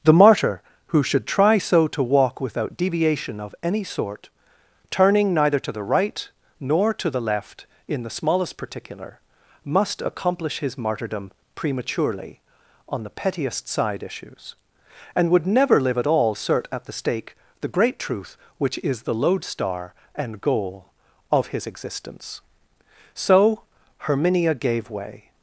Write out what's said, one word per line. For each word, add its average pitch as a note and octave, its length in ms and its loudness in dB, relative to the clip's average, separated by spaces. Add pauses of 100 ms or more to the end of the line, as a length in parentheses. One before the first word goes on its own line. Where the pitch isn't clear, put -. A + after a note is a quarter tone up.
The D#3 100 8
martyr E3+ 480 6 (260)
who D3 160 2
should B2+ 240 0
try G#3 320 4
so E3 280 2
to D3 160 -2
walk B2+ 380 2
without A#2+ 360 -4
deviation D#3+ 640 -2
of G#2 220 -10
any G3 220 -2
sort, G#2 460 -6 (600)
turning G3+ 440 4
neither D3 260 2
to - 120 -6
the G#2+ 120 -6
right D#3 440 -2 (320)
nor E3+ 360 0
to - 160 -4
the B2 100 -2
left G#2+ 460 -4 (200)
in C3 140 -4
the A2+ 80 -8
smallest F3 480 -2
particular, - 600 -12 (440)
must F3+ 380 -2
accomplish - 560 -4
his C#3 200 -6
martyrdom G#2+ 540 -4 (220)
prematurely B2 880 -4 (500)
on A#2+ 140 -4
the G#2 80 -10
pettiest - 580 -4
side G#2 320 -2
issues, - 540 -14 (600)
and F3 140 2
would E3 160 4
never A#3 340 4
live B2+ 200 2
at B2 80 0
all C3+ 260 2
assert B2 420 -2
at B2 120 -8
the - 80 -12
stake - 420 -6 (260)
the C#3 80 -4
great G#3+ 280 0
truth - 380 -6 (220)
which - 260 -2
is C3 200 -2
the A#2+ 120 -2
lodestar A2 800 -2 (200)
and A2+ 280 -6
goal G2 460 -2 (440)
of C#3 160 2
his - 180 -6
existence. - 760 -12 (720)
So G3+ 460 4 (380)
Herminia D#3+ 600 0
gave A#2 300 -2
way. G#2+ 400 -10 (140)